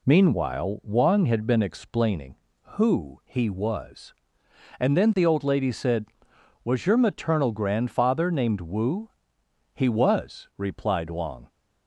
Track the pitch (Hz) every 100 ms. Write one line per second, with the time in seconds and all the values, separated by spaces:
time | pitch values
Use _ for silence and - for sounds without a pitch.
0 | - 165 190 90 73 64 90 104 101 110
1 | 147 208 147 113 110 117 98 - - 117
2 | 113 90 65 - _ _ _ - 226 135
3 | 71 69 _ 127 113 92 107 95 - -
4 | - _ _ _ _ _ - - 135 147
5 | 226 202 170 156 139 139 131 117 127 117
6 | 107 _ _ _ _ _ 117 127 - 240
7 | 233 - - 156 131 107 101 107 120 -
8 | 123 135 175 160 120 101 82 101 117 190
9 | 226 _ _ _ _ _ _ - 131 110
10 | 143 220 - - - - 98 - 110 92
11 | 82 82 80 62 62 _ _ _